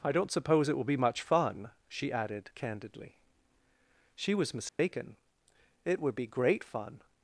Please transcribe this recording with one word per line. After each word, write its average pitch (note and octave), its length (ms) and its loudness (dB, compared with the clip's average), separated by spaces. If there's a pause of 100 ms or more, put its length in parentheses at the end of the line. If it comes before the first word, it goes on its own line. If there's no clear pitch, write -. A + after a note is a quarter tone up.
I C#3+ 80 2
don't F3+ 200 0
suppose D3+ 360 4
it D3 100 0
will C3 60 -2
be C#3 140 2
much B2 240 4
fun," A2 480 2 (180)
she - 240 -6
added G#2+ 440 -4
candidly. A2 580 -8 (1000)
She - 180 -2
was F#3+ 200 0
mistaken. - 640 -4 (680)
It F3+ 140 0
would C3+ 180 0
be B2 120 -4
great C3 360 2
fun. - 380 -8 (220)